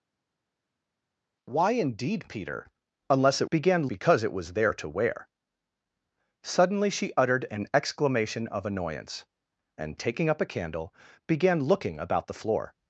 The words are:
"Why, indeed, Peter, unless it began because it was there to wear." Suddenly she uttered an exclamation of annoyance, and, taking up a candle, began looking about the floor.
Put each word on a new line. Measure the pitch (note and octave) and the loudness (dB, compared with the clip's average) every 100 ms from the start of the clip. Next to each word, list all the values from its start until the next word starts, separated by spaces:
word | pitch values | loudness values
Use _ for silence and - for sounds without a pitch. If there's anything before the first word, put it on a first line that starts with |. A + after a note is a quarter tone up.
| _ _ _ _ _ _ _ _ _ _ _ _ _ _ - | _ _ _ _ _ _ _ _ _ _ _ _ _ _ -4
"Why, | C3+ F#3+ | 2 2
indeed, | B3 D3+ A2 B2 G#3 - | 2 0 -2 -4 -4 -6
Peter, | A2 E2 A#1 - _ _ _ _ | -10 -8 -10 -12 _ _ _ _
unless | C3+ C3+ - | 4 6 4
it | - | 0
began | D#3+ F3 F3 | 2 4 2
because | C3+ G2+ - D3 | 0 0 4 4
it | A2 | 4
was | F#2+ E2+ | -4 -4
there | F2+ A2 | 2 2
to | - D#2 | 0 -6
wear." | D#2+ A#2 - - _ _ _ _ _ _ _ _ _ _ _ | -2 -2 -2 -14 _ _ _ _ _ _ _ _ _ _ _
Suddenly | - - F3+ G3+ G3+ | -2 2 4 4 0
she | - G3+ - | -2 -2 2
uttered | B2+ B2+ B2 | 2 2 -2
an | G#2 G2+ | -6 0
exclamation | D3 - - C#3+ B2 G#2+ A#2+ A2+ | 0 0 -2 0 2 0 -4 -4
of | G#2 | -4
annoyance, | G2+ G2 E2+ C#2+ A1 - - _ _ _ _ - | -4 -4 -4 -6 -10 -16 -16 _ _ _ _ -10
and, | D#2 - | -8 -4
taking | B2+ A#2+ D#3+ | -6 -2 -2
up | D#3 | 0
a | F3 | -2
candle, | A2+ E2+ D#2+ E2 _ - - - | -4 -6 -6 -10 _ -20 -20 -2
began | D#3 F#3 E3+ | 2 4 2
looking | C3+ F#3+ G2+ D2+ | 2 0 0 -6
about | F2+ F2+ - | -2 -2 -2
the | |
floor. | - G#2 F#2+ G1+ _ | -8 -2 -2 -2 _